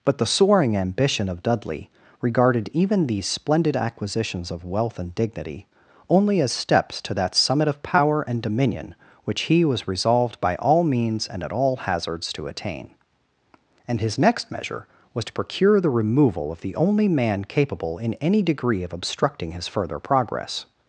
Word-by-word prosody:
But 140 - +1
the 115 - +1
soaring 190 - +5
ambition 100 +4 0
of 90 -1 -8
Dudley 105 -11 -3 0.3
regarded 120 -3 +2
even 185 0 +2
these 105 -4 -3
splendid 150 -1 +1
acquisitions 110 -5 -4
of 90 0 -9
wealth 110 +6 -3
and 90 -1 -8
dignity 85 -9 -5 0.4
only 195 +2 +4
as 130 -6 +1
steps - - +1
to - - -5
that - - -2
summit 150 +4 +4
of 145 0 -2
power 150 +1 +3
and 120 -1 -4
dominion 115 +3 -2 0.3
which 105 0 -2
he 165 +2 +4
was 135 -9 0
resolved 115 +5 +1
by 90 - +1
all 150 - +4
means 115 -7 0
and 95 -6 -9
at - - -8
all 130 +3 +1
hazards 85 -7 -4
to - - -9
attain; - - -9 0.9
and 120 -3 -3
his 110 -1 -2
next 230 +2 +3
measure - - -8 0.3
was - - -4
to - - -11
procure 200 +1 +3
the 165 - +2
removal 115 - +2
of 85 +1 -10
the 95 - -7
only 210 +6 +3
man 115 - +1
capable 105 - -2
in 115 -1 -3
any 190 - +2
degree 125 - 0
of 90 -1 -9
obstructing 85 -1 -3
his 90 0 -7
further - - -4
progress. - - -1
115 Hz, 170 wpm, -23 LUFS, 100-150 Hz, 0.9 s, soaring